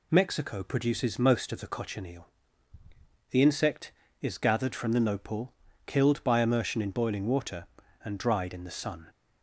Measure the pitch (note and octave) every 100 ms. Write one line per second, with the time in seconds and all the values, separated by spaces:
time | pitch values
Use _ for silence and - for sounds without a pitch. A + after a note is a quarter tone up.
0 | _ E3 F3+ - - G2+ F#2+ B2 A#2 A#2
1 | A#2 G2 B2+ A#2+ - G#2 G2+ - G2 -
2 | F2+ F2 - _ _ _ _ - - -
3 | - _ _ B2+ C#3+ C#3+ D3+ - - _
4 | _ _ A#2 - A#2+ A2 B2+ - A#2+ A#2+
5 | A2 G2+ - G#2+ B2+ _ - _ - C#3+
6 | C#3 C#3+ - A#2 A#2 A#2+ - A2+ G2+ G#2
7 | A#2 G#2 G#2 C3+ - F2+ E2+ - _ _
8 | G#2+ G2+ A#2+ G#2 F2+ F2+ F2 - A2+ E2+
9 | D#2 _ _ _